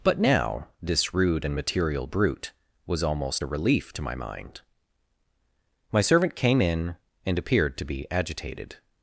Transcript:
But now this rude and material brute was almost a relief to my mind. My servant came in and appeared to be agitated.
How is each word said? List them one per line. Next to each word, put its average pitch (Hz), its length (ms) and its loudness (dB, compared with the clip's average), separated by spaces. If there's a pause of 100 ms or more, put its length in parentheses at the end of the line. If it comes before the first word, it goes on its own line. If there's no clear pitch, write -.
But - 160 2
now 73 480 0 (140)
this 85 340 -2
rude 87 320 2
and 71 120 -2
material 73 520 -2
brute 90 460 0 (340)
was 85 160 -2
almost 73 420 -2
a 76 40 -2
relief 76 480 0
to - 80 -8
my 64 140 -6
mind. 50 460 -10 (1300)
My 107 100 4
servant 170 340 4
came 127 240 4
in 85 360 0 (280)
and 90 140 0
appeared 82 400 0
to - 60 -6
be 69 260 -6
agitated. - 680 -6 (260)